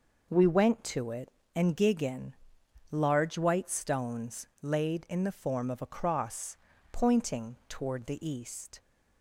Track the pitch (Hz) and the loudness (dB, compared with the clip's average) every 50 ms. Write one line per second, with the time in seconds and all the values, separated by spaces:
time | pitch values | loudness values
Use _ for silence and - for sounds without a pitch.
0 | _ _ _ _ _ _ 165 175 185 180 160 196 208 233 233 - - - - 147 | _ _ _ _ _ _ 6 6 6 8 6 6 6 6 4 2 -4 -6 -4 -4
1 | 117 117 117 120 135 - _ _ _ _ _ 170 175 180 156 - 202 214 214 156 | -4 -4 -6 -8 -10 -14 _ _ _ _ _ 2 2 2 4 4 4 4 4 2
2 | 147 131 127 131 135 135 - - - - - _ _ _ _ - _ - - 151 | -2 -4 -4 -6 -10 -12 -14 -18 -20 -20 -20 _ _ _ _ -20 _ -6 -2 2
3 | 151 143 147 147 160 160 - 165 165 170 170 185 - - - - - - 143 131 | 4 4 4 4 4 2 -2 0 2 2 2 2 -2 -4 -8 -6 -2 -2 -2 0
4 | 123 120 120 117 117 117 - - - _ _ _ - 143 151 151 156 160 165 170 | 0 -4 -4 -6 -8 -8 -10 -12 -16 _ _ _ -4 -2 0 0 0 0 -2 -4
5 | - - 170 180 190 196 185 - - 147 131 123 123 127 127 - 127 - - - | -6 -4 -4 -2 -2 -2 -6 -4 -4 -4 -2 -2 -2 -4 -4 -6 -8 -12 -8 -4
6 | - 175 165 143 113 107 - - - - - _ _ _ _ _ _ _ - - | -2 0 0 0 -2 -4 -8 -10 -12 -12 -14 _ _ _ _ _ _ _ -2 2
7 | 240 240 240 233 - - - 117 113 113 123 _ _ _ - - 139 135 131 127 | 2 4 4 2 2 -2 -6 -6 -8 -10 -14 _ _ _ -10 -6 -4 -4 -4 -4
8 | 117 143 143 - 160 160 143 120 120 - - - - - - - _ _ _ _ | -6 -6 -8 -6 -4 -6 -6 -6 -8 -12 -14 -14 -14 -16 -20 -20 _ _ _ _
9 | _ _ _ _ | _ _ _ _